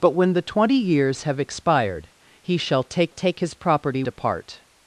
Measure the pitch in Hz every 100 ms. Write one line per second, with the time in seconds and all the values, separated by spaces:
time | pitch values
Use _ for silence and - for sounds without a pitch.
0 | 175 160 185 175 170 208 220 269 196 147
1 | 135 131 156 135 139 - - 147 107 85
2 | 78 _ _ _ - 175 - 135 127 -
3 | 170 - 185 170 170 - 180 151 147 131
4 | 131 - 117 87 - - _ _